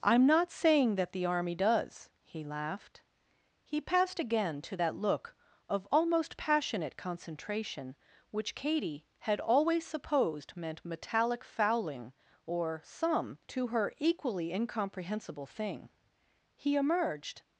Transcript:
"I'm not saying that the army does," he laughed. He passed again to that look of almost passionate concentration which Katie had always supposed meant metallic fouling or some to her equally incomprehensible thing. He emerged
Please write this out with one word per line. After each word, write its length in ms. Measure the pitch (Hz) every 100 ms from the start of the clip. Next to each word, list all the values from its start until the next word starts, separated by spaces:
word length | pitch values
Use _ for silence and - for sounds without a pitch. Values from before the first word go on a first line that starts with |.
"I'm 220 | - 240
not 240 | 262 320 349
saying 460 | - 330 302 247
that 160 | 190 180
the 160 | 190 175
army 260 | 180 175
does," 560 | 175 196 226 - - - _
he 200 | _ 160
laughed. 600 | 147 151 151 196 - - _ _ _ _ _ _
He 160 | _ 302
passed 380 | 285 359 370 -
again 420 | 240 226 190 147
to 120 | - 175
that 200 | 170 113
look 400 | 208 147 - _ _ _ -
of 220 | 196 -
almost 480 | 311 339 330 311 -
passionate 580 | - 302 - 202 156 -
concentration 1000 | 185 175 - 156 - 208 214 - 131 135 _ _ _
which 260 | 214 214
Katie 520 | - 285 311 190 147 _ _
had 200 | - 208
always 460 | - 254 311 330 -
supposed 680 | 311 - 285 196 151 -
meant 300 | - 165 156
metallic 600 | 170 165 - 226 233 240
fouling 680 | - - 208 233 175 131 120 _ _ _
or 380 | - 175 165 160
some 540 | - - 330 277 117 139 -
to 200 | 254 247
her 260 | 226 202 -
equally 560 | 311 339 269 190 165
incomprehensible 920 | 185 233 226 196 196 175 214 - 151 139
thing. 420 | - 214 147 120 _ _ _ _ _ _
He 220 | _ 285 285
emerged 640 | 277 349 247 151 - - _